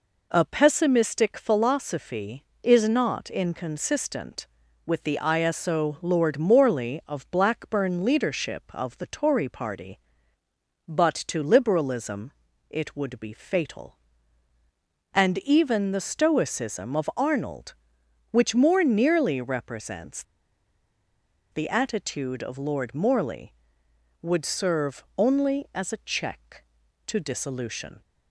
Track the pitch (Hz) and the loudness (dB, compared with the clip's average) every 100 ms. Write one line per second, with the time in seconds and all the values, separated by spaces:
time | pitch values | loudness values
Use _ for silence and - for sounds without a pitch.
0 | _ _ _ 175 160 - 294 - 302 247 | _ _ _ 2 2 6 6 6 4 4
1 | 220 - 220 - - 214 233 277 - 165 | 2 0 0 0 0 2 4 0 -4 -8
2 | - 113 101 127 _ _ 240 240 214 233 | -6 -8 -8 -12 _ _ 4 6 6 2
3 | 240 127 - - 175 165 165 151 - 285 | 0 -2 -6 -4 -2 -4 -8 -6 -4 -4
4 | - 123 65 - - _ _ _ - 170 | -4 -8 -10 -14 -18 _ _ _ -4 -2
5 | 156 147 151 160 165 160 - 160 151 147 | 0 -2 0 0 0 -2 -2 0 -2 -2
6 | 175 175 165 143 170 247 262 147 120 143 | 0 2 2 0 4 6 6 2 -4 -6
7 | - 143 - 180 202 233 - 208 190 180 | -8 -10 -4 0 2 0 -4 -2 0 0
8 | 202 294 180 - - 85 - - 127 - | 0 0 0 -4 -6 -8 -10 -8 -8 -8
9 | 180 - 302 262 131 - 117 98 95 98 | -12 -2 0 0 -2 -6 -8 -8 -12 -16
10 | _ _ _ _ _ _ _ _ - 160 | _ _ _ _ _ _ _ _ -6 2
11 | 165 - - 165 147 240 240 180 139 123 | 2 2 -6 -4 4 6 6 0 0 -4
12 | - 101 117 _ _ _ _ - 147 - | -4 -8 -10 _ _ _ _ -8 -6 -6
13 | 135 120 107 104 - 185 151 - 62 _ | -8 -8 -12 -14 -2 -2 -2 -10 -18 _
14 | _ _ _ _ _ _ _ _ _ _ | _ _ _ _ _ _ _ _ _ _
15 | _ 196 190 180 - 302 285 220 196 190 | _ 2 2 0 2 2 4 0 0 -2
16 | - - 311 294 151 - 110 - 104 147 | -6 0 2 2 0 -4 -6 -8 -4 -4
17 | - - 285 285 113 67 - - _ _ | -2 -2 0 0 -4 -10 -16 -20 _ _
18 | _ _ _ 233 240 233 294 381 311 214 | _ _ _ 2 2 4 4 6 4 4
19 | 277 339 240 131 123 127 - 113 - 92 | 4 2 2 -2 -2 -4 -4 -10 -8 -10
20 | 80 - - _ _ _ _ _ _ _ | -10 -14 -18 _ _ _ _ _ _ _
21 | _ _ _ _ _ - 156 214 262 208 | _ _ _ _ _ -8 -2 -2 -2 -4
22 | - - 131 127 - 127 143 143 120 143 | -6 -6 -6 -6 -8 -6 -4 -4 -4 -2
23 | 214 262 135 65 - _ _ _ _ _ | 2 2 0 -6 -14 _ _ _ _ _
24 | _ _ 170 170 - - 190 160 143 - | _ _ -2 -2 -2 -2 0 0 -2 -6
25 | _ - 233 277 277 277 - - 190 - | _ 0 2 2 0 -2 -4 -8 -6 -8
26 | - - 131 - _ - _ _ _ _ | -6 -6 -6 -8 _ -20 _ _ _ _
27 | - 214 147 127 143 127 117 - - - | -6 -4 -4 -6 -6 -6 -6 -8 -12 -16
28 | _ _ _ | _ _ _